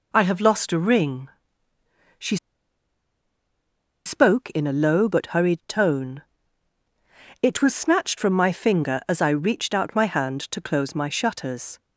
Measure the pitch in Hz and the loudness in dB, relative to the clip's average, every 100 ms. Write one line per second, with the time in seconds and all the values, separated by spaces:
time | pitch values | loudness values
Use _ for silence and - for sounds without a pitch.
0 | _ 226 185 185 214 208 - 165 180 240 | _ 2 2 4 2 2 -2 -2 2 2
1 | 147 131 135 _ _ _ _ _ _ _ | 2 -4 -12 _ _ _ _ _ _ _
2 | _ _ - 196 _ _ _ _ _ _ | _ _ -4 -4 _ _ _ _ _ _
3 | _ _ _ _ _ _ _ _ _ _ | _ _ _ _ _ _ _ _ _ _
4 | - - 147 240 - 156 147 139 151 165 | -12 4 4 4 -2 -4 -2 0 2 4
5 | 220 180 - 170 180 170 - 214 196 139 | 2 0 0 0 0 0 -4 0 0 0
6 | 131 135 _ _ _ _ _ _ _ _ | -6 -12 _ _ _ _ _ _ _ _
7 | _ - - - 254 - 277 - - 349 | _ -20 -20 -2 -2 2 0 2 0 0
8 | - - 208 185 185 170 226 185 139 131 | 0 -2 0 2 0 0 0 0 0 -4
9 | - 175 160 147 180 - - 196 190 214 | -4 0 0 0 -2 -4 -4 -2 -2 0
10 | 220 151 131 135 - - - 147 139 156 | 0 0 -4 -6 -8 -10 -4 -2 -2 -4
11 | 147 - 233 - 135 123 - - _ | -4 -2 -4 -4 -10 -8 -10 -14 _